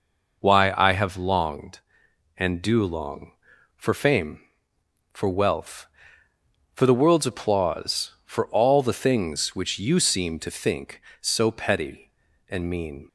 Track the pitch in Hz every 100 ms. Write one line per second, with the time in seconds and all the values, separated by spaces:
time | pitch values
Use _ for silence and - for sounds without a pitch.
0 | _ _ _ _ 98 98 98 92 95 95
1 | 98 90 90 92 80 73 - - _ _
2 | _ _ _ - 92 87 98 117 98 82
3 | 71 69 - _ _ _ _ _ - 104
4 | 143 127 78 76 _ _ _ _ _ _
5 | _ - 101 92 98 80 - - - _
6 | - _ _ _ _ _ _ - 131 123
7 | 156 165 139 - - 101 87 80 - -
8 | - _ _ - - 101 123 143 127 98
9 | 135 123 85 73 - 95 92 - 104 175
10 | - 95 87 80 - - - 76 69 -
11 | - - - - 113 - - 95 71 -
12 | _ _ _ _ _ 98 87 87 80 69
13 | 71